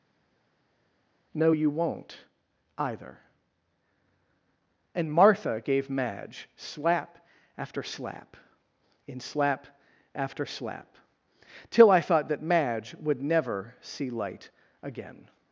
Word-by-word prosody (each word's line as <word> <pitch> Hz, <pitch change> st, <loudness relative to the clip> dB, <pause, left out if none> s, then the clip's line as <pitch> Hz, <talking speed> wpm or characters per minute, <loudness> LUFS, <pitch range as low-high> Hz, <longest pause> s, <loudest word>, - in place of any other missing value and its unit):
"No 160 Hz, +1 st, +3 dB
you 155 Hz, -1 st, +2 dB
won't, 165 Hz, +3 st, -5 dB, 0.5 s
either," -, -, -6 dB, 1.8 s
and 165 Hz, -4 st, -3 dB
Martha 195 Hz, -, +5 dB
gave 135 Hz, +3 st, -1 dB
Madge 125 Hz, -7 st, -6 dB
slap 170 Hz, +3 st, -2 dB, 0.4 s
after -, -, -7 dB
slap, -, -, -10 dB, 0.7 s
in 130 Hz, -3 st, -11 dB
slap 145 Hz, 0 st, -1 dB, 0.5 s
after 135 Hz, -1 st, -5 dB
slap, -, -, -10 dB, 0.7 s
till 230 Hz, -3 st, +10 dB
I 185 Hz, -2 st, +7 dB
thought 160 Hz, -3 st, +1 dB
that 150 Hz, -1 st, -3 dB
Madge 135 Hz, -10 st, 0 dB
would 150 Hz, -4 st, -3 dB
never 125 Hz, -, -1 dB
see 140 Hz, -3 st, -7 dB
light 115 Hz, -2 st, -7 dB, 0.3 s
again. -, -, -13 dB
150 Hz, 95 wpm, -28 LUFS, 135-165 Hz, 1.8 s, till